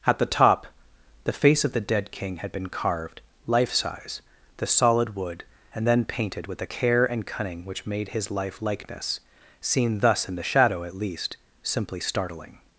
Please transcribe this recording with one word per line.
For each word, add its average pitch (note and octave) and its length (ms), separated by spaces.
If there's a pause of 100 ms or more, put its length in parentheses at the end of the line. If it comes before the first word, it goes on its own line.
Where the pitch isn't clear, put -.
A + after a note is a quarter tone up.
At B2 120
the B2+ 60
top, - 420 (580)
the A#2 80
face D3+ 300
of C3 100
the A#2 80
dead G2+ 300
king F#2+ 260
had G2 140
been F2+ 160
carved E2+ 540 (240)
life A#2 280
size - 480 (360)
the F#2+ 100
solid A#2 480
wood, F2 280 (300)
and A2+ 140
then A#2+ 160
painted G#2 440
with F#2 160
a F#2 40
care A#2+ 420
and A#2 220
cunning F2+ 380
which F#2+ 220
made G#2 220
his G#2+ 220
life G2 320
likeness, G2+ 560 (420)
seen A#2 380
thus A2 300
in F#2 80
the F2 60
shadow, G2+ 420
at F2 100
least, F#2+ 420 (240)
simply F#2+ 380
startling. E2+ 600 (200)